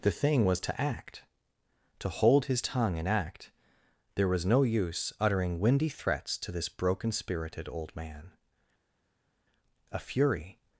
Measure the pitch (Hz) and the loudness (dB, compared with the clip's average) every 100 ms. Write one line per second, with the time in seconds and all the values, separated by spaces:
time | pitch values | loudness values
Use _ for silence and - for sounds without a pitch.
0 | 104 - 143 143 98 90 - - 143 120 | 0 2 2 4 4 2 -2 -2 -4 -4
1 | - - _ _ _ _ _ _ _ _ | -10 -20 _ _ _ _ _ _ _ _
2 | - - 110 139 135 127 - 127 113 82 | -6 4 6 6 2 -4 -2 0 0 0
3 | 85 104 82 - - _ _ _ _ _ | 0 0 -2 -10 -20 _ _ _ _ _
4 | _ - 95 92 90 123 131 110 90 82 | _ 0 2 2 4 4 4 2 0 -4
5 | - - 107 98 90 85 104 135 156 - | -8 -2 0 2 0 2 2 2 0 -4
6 | - 71 - - - 87 - - 92 95 | -4 -4 -4 -8 -6 -6 -6 -2 0 0
7 | 113 - - 85 80 - 76 78 78 82 | -2 -4 -4 -4 -4 -8 -8 -8 -8 -10
8 | 80 76 82 _ _ _ _ _ _ _ | -10 -12 -16 _ _ _ _ _ _ _
9 | _ _ _ _ _ _ _ _ _ 90 | _ _ _ _ _ _ _ _ _ -10
10 | - 123 139 87 85 - _ | -4 0 2 0 -6 -18 _